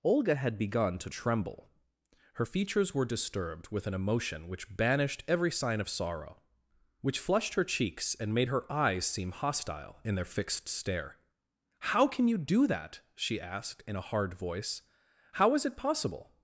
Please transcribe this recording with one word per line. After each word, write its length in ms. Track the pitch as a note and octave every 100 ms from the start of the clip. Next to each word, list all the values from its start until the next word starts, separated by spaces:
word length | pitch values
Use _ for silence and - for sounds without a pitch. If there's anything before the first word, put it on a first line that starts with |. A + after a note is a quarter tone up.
Olga 300 | D#3+ C4+ A3
had 240 | C#3+ C3 G#2+
begun 400 | G#2 A#2+ G2+ F2+
to 140 | -
tremble. 580 | - A#2+ A#2 F2 - - _ _ _ _ _ _
Her 100 | -
features 500 | A#2 F#3 G3+ G#3 G3
were 120 | C#3
disturbed 640 | B2 A#2 - G2+ E2 E2 -
with 180 | G#2 G2+
an 80 |
emotion 520 | F#2 F#2+ A#2 - D#2 E2
which 300 | F2+ - G2
banished 460 | A2+ C#3 C#3+ - -
every 240 | E3+ E3+
sign 300 | - B2+ A2
of 80 | G2
sorrow; 480 | - E2+ E2 D2 - _ _ _ _ _ _
which 180 | C3+ -
flushed 360 | - G3 -
her 100 | -
cheeks 480 | F3 - G#2+ - -
and 220 | - G#2+
made 140 | A2+ B2
her 220 | C3 -
eyes 380 | D3 C3+ F#2 -
seem 240 | - F2+
hostile 680 | - C#3+ C#3+ - D2+ - -
in 120 | A2
their 120 | G2 F2+
fixed 400 | - G2 - -
stare. 480 | - - F2+ C#2+ - _ _ _ _ _ _
"How 300 | - G#3 C4+
can 180 | - A#3+
you 100 | A3
do 300 | D3 G3+ C4+
that?" 320 | G2 D#2 - _
she 240 | - - A2+
asked, 440 | F2 G2 - - -
in 80 |
a 160 | G2 -
hard 220 | A2 G2
voice 480 | F#2 F2+ F2 - - _ _ _ _ _
"How 200 | - G#3
is 100 | D4
it 120 | D4 -
possible?" 560 | C4+ D#4 - - - _